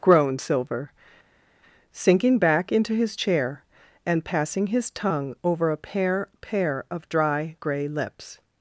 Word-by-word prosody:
groaned 145 -8 +6
Silver, 130 0 -3 1.0
sinking 245 +8 +5
back 170 -2 +3
into 220 0 +2
his 220 -2 0
chair 145 -9 0 0.4
and 170 -2 +1
passing 170 +5 -1
his 245 +3 -1
tongue 145 - -2
over 165 -2 +1
a 155 - -1
pair 190 +3 -2
pair 170 -11 -2
of 170 -2 -8
dry, 155 0 0
gray 145 -1 -3
lips. 150 -1 -7
165 Hz, 130 wpm, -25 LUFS, 145-195 Hz, 1.0 s, groaned